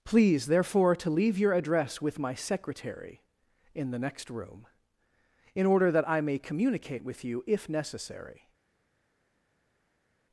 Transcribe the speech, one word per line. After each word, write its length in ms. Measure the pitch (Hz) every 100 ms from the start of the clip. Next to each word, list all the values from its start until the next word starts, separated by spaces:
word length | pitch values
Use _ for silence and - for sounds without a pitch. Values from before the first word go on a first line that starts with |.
Please, 440 | - 226 208 147 123
therefore, 480 | 170 175 202 185
to 140 | 170 175
leave 280 | 156 220 190
your 160 | 202
address 480 | 175 147 170 143 -
with 180 | 151 160
my 140 | 131
secretary 880 | 127 - 190 - 143 123 87 87 - _ _ _ _ _
in 180 | - 135
the 80 | 123
next 300 | 131 - -
room, 380 | 117 95 101 113 _ _ _ _ _ _ _ _
in 100 | 190
order 260 | 190 190 185
that 160 | 160 151
I 120 | 160
may 180 | 151 139
communicate 640 | - 147 254 214 - 123
with 200 | 127 -
you 200 | 123 120
if 240 | - 208 -
necessary." 800 | 156 143 104 - 95 - - _ _ _ _ _ _ _ _ _ _ _ _ _ _ _ _ _ _ _